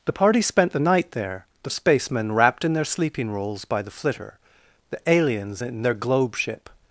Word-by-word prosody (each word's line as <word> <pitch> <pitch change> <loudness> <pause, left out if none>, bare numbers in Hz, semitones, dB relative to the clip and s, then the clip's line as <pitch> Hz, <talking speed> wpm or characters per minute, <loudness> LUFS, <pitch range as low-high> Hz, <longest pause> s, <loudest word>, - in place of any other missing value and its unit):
The - - -1
party 215 +4 +4
spent 195 -3 +3
the 145 - -2
night 175 +4 +3
there, 95 -4 -7 0.2
the - - -8
spacemen 110 -3 +1
wrapped 120 +7 +4
in 165 - +2
their 155 -1 0
sleeping 150 -9 -3
rolls 100 0 -6
by 105 - -2
the 105 - -13
flitter, - - -6 0.5
the - - -7
aliens 120 - +1
in 120 -2 -7
their 120 -1 +2
globe 130 +1 0
ship. - - -4
120 Hz, 190 wpm, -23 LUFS, 105-160 Hz, 0.5 s, party